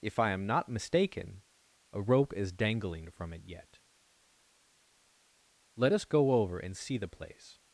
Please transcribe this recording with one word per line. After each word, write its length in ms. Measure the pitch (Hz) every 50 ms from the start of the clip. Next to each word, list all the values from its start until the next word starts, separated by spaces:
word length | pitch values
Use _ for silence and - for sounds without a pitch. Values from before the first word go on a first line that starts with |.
If 180 | - 107 - -
I 120 | 113 107
am 140 | 95 95 98
not 220 | 101 120 165 -
mistaken, 760 | - 123 104 - - - 175 196 190 - - 92 95 95 95 _ _ _ _ _ _ _ _ _ _ -
a 80 | 104
rope 320 | 98 107 127 135 139 139 -
is 180 | 98 98 95
dangling 600 | 90 - 110 107 110 113 104 92 85 82 82 78
from 220 | - - 90 85 82
it 100 | 82 71
yet. 340 | 85 85 - - _ _ _ _ _ _ _ _ _ _ _ _ _ _ _ _ _ _ _ _ _ _ _ _ _ _ _ _ _ _ _ _ _ _ _ _ _ _ _ _ _ _
Let 180 | 113 123 139
us 120 | 202 208 -
go 280 | _ - 151 143 135
over 260 | 127 117 107 90 87 90
and 180 | - 92 95
see 220 | - - - 139 117
the 100 | 98 92
place." 520 | - - - 80 - - - - - _ _ _